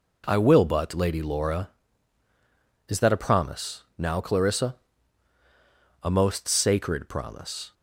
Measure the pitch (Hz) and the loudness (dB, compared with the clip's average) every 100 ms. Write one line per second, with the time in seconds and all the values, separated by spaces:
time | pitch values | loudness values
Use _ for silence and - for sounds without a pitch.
0 | _ _ - 104 113 156 82 76 82 82 | _ _ 0 2 6 6 4 0 -2 -2
1 | 87 80 76 73 78 82 - _ _ _ | -2 -2 -4 -2 -2 -4 -6 _ _ _
2 | _ _ _ _ _ _ _ _ _ 104 | _ _ _ _ _ _ _ _ _ 0
3 | 113 107 - 101 73 - - - _ - | 2 2 2 2 2 -8 -12 -12 _ -6
4 | 85 85 - 98 95 - 123 - _ _ | -4 -4 -2 0 0 0 -4 -6 _ _
5 | _ _ _ _ _ _ _ _ _ _ | _ _ _ _ _ _ _ _ _ _
6 | 85 92 98 - - - 104 101 - 76 | 0 2 2 0 -2 0 2 2 0 -6
7 | - - 110 - - - - _ | -6 -8 -8 -14 -12 -12 -14 _